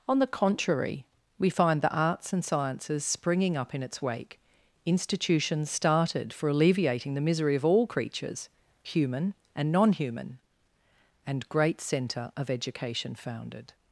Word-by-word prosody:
On 265 +1 +4
the 265 - +4
contrary, 180 - 0 0.3
we 190 -2 +3
find 165 -4 +3
the 155 - +3
arts 160 +5 0
and 175 -3 0
sciences 145 0 -2
springing 175 +1 +1
up 130 0 -5
in 140 - -4
its 130 - -8
wake, 125 -4 -6 0.4
institutions 170 -4 +1
started 165 0 +2
for 155 - -2
alleviating 145 -4 +3
the 140 - -2
misery 155 -2 +2
of 140 - -2
all 210 +9 +6
creatures, - - -5 0.3
human 160 +5 -1 0.2
and 150 +1 -1
non 205 +4 +6
human, 130 -5 -6 0.9
and 135 -4 -5
great 155 +1 +2
centre 120 -4 -3
of 140 -2 -5
education 125 -2 -4
founded. 105 - -12
155 Hz, 140 wpm, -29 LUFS, 130-175 Hz, 0.9 s, all